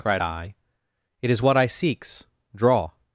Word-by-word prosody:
cried 100 -4 0
I. 85 +4 -6 0.7
"It 125 - -3
is 125 -1 +1
what 135 +2 +4
I 130 -1 +5
seeks! 145 +2 -5 0.3
draw!" 115 -4 +2
115 Hz, 155 wpm, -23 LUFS, 95-130 Hz, 0.7 s, I